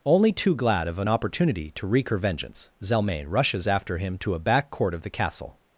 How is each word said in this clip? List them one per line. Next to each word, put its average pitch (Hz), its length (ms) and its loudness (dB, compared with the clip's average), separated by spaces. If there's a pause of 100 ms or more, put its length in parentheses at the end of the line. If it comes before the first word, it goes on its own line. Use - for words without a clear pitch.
Only 190 300 6
too 180 220 2
glad 107 320 2
of 85 100 -4
an 98 120 0
opportunity 107 640 0
to - 140 -8
wreak 123 220 2
her 110 100 -2
vengeance, 90 540 -4 (100)
Zelmane 98 460 0
rushes 98 400 0
after 98 300 0
him 92 220 -4
to 101 140 -2
a 82 60 -2
back 113 320 0
court 98 220 -2
of 85 80 -8
the 98 80 -10
castle. - 500 -6 (180)